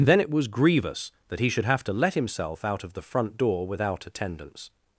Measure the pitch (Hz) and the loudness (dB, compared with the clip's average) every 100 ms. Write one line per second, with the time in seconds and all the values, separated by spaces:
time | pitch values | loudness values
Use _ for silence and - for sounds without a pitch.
0 | 139 190 - 151 131 110 156 160 85 - | 8 6 4 0 0 4 4 4 0 -8
1 | - _ _ - 123 - 107 131 - 101 | -12 _ _ -2 0 0 0 0 0 0
2 | 175 175 117 - 80 80 107 101 90 92 | 0 0 -4 -4 -6 -4 -4 -4 -6 -12
3 | - 131 110 107 123 92 90 101 104 90 | -4 -2 -2 0 0 0 -4 -2 -2 -4
4 | - - 98 82 73 - - _ _ | -8 -8 -6 -8 -12 -16 -20 _ _